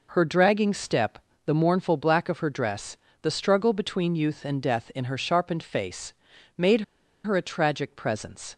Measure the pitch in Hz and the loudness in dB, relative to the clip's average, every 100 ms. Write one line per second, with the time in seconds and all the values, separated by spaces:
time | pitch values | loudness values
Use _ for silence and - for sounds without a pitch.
0 | _ 180 160 175 185 208 208 196 - 143 | _ 0 0 4 4 4 0 -2 -2 0
1 | 107 - _ _ - 151 165 180 - 156 | 0 -4 _ _ -2 2 2 2 0 0
2 | 160 160 - 165 160 135 113 101 - - | 2 0 0 -4 -4 -2 -4 -4 -12 -18
3 | _ _ 156 - - 196 226 202 - 196 | _ _ -6 -2 0 2 2 0 -4 -2
4 | 175 170 151 151 147 139 135 117 - - | -2 0 -2 -4 -6 -4 0 -2 -4 -8
5 | 123 131 - 175 175 170 - 123 95 - | -6 -6 0 -2 0 -8 -4 -6 -6 -10
6 | - _ _ - _ - 180 226 202 _ | -16 _ _ -20 _ 4 6 6 2 _
7 | _ _ 208 185 - - 151 143 143 - | _ _ 0 0 0 0 2 2 -6 -4
8 | 131 110 90 95 - | -4 -2 -6 -14 -18